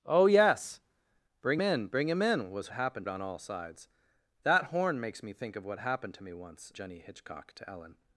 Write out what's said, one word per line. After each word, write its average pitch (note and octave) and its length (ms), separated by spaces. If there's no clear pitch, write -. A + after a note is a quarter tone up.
"Oh, E3+ 200
yes! G3+ 540
bring D3+ 200
in D#3 260
bring C#3+ 220
him F3 120
in," F3+ 300
was G2 200
happened B2+ 360
on F#2+ 140
all F#2+ 180
sides. E2+ 480
"That F3 220
horn E3 340
makes A2+ 240
me G#2 100
think A2 220
of G2 100
what G2+ 140
happened B2 360
to G2 100
me F2+ 80
once," F2 420
Jenny F#2 240
Hitchcock - 540
to - 180
Ellen. E2 280